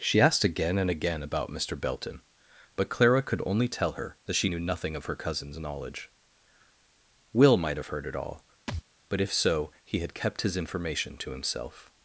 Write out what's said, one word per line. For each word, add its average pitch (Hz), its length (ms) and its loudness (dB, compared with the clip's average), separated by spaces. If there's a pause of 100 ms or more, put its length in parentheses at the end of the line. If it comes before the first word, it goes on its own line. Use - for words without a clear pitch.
She - 160 4
asked - 240 6
again 87 360 2
and 92 100 2
again 82 320 -2
about 73 300 -4
Mister 78 240 -6
Belton, 67 460 -6 (560)
but 98 100 0
Clara 123 340 4
could 104 240 -2
only 113 220 2
tell 85 240 -2
her - 240 -10 (100)
that 92 80 -4
she - 140 0
knew 87 140 0
nothing 85 360 -4
of 76 120 -8
her 95 80 -4
cousin's 76 420 -6
knowledge. 71 540 -8 (1200)
Will 127 240 10
might 76 200 0
have 73 100 -6
heard 73 180 -6
it 73 100 -6
all, - 300 -8 (640)
but 95 100 0
if 95 100 0
so 78 400 2 (140)
he - 140 -2
had 85 160 -4
kept - 260 -2
his 92 160 0
information 85 600 -4
to - 120 -8
himself. 64 600 -8 (140)